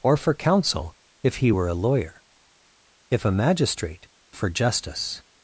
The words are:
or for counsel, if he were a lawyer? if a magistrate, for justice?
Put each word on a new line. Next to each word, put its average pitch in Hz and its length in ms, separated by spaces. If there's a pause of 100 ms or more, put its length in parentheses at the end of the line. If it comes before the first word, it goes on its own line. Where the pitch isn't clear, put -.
or 139 140
for 156 160
counsel, 151 600 (280)
if - 140
he 123 140
were 92 180
a 87 60
lawyer? 101 420 (960)
if 120 160
a 101 60
magistrate, 113 760 (240)
for - 180
justice? - 760 (200)